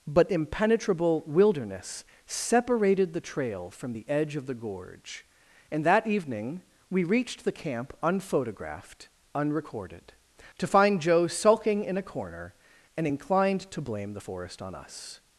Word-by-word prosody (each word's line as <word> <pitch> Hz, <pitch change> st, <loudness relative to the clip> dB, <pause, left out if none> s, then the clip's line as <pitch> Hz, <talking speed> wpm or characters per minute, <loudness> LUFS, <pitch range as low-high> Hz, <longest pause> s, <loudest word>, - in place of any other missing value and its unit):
But 165 Hz, +5 st, +5 dB
impenetrable 180 Hz, -1 st, +1 dB
wilderness 145 Hz, -, +2 dB, 0.2 s
separated 205 Hz, -7 st, +2 dB
the 170 Hz, -, -4 dB
trail 100 Hz, -, -6 dB
from 120 Hz, +4 st, -10 dB
the 110 Hz, -2 st, -10 dB
edge 150 Hz, +1 st, -1 dB
of 145 Hz, -3 st, -7 dB
the 135 Hz, -, -5 dB
gorge, 100 Hz, -6 st, -12 dB, 0.4 s
and 155 Hz, +1 st, -2 dB
that 215 Hz, +6 st, +6 dB
evening 155 Hz, -, -4 dB, 0.3 s
we 185 Hz, 0 st, +1 dB
reached 235 Hz, +8 st, -1 dB
the 200 Hz, -, +1 dB
camp 135 Hz, -8 st, -8 dB
unphotographed, 165 Hz, -, -3 dB, 0.3 s
unrecorded, 145 Hz, -, -5 dB, 0.4 s
to 180 Hz, -, -3 dB
find 200 Hz, -1 st, +6 dB
Joe 170 Hz, +1 st, +4 dB
sulking 210 Hz, +5 st, +3 dB
in 185 Hz, +1 st, -3 dB
a 195 Hz, -, -2 dB
corner 85 Hz, -, -11 dB, 0.4 s
and 160 Hz, -1 st, -1 dB
inclined 190 Hz, +6 st, +1 dB
to 165 Hz, -, -7 dB
blame 105 Hz, -5 st, -7 dB
the 100 Hz, -, -11 dB
forest 90 Hz, -2 st, -11 dB
on 95 Hz, -2 st, -10 dB
us. -, -, -14 dB
160 Hz, 140 wpm, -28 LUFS, 115-195 Hz, 0.4 s, that